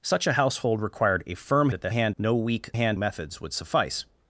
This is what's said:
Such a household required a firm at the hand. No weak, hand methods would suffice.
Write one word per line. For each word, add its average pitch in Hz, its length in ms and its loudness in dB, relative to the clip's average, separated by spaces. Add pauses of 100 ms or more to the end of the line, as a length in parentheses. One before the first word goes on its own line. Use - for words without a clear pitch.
Such - 240 -2
a 147 80 2
household 123 480 2
required 101 460 2
a 87 80 -6
firm 143 360 2
at 92 100 -4
the 92 80 -2
hand. 110 300 0
No 110 160 2
weak, 113 360 -2
hand 113 280 0
methods 95 420 -6
would 76 120 -8
suffice. - 540 -2 (240)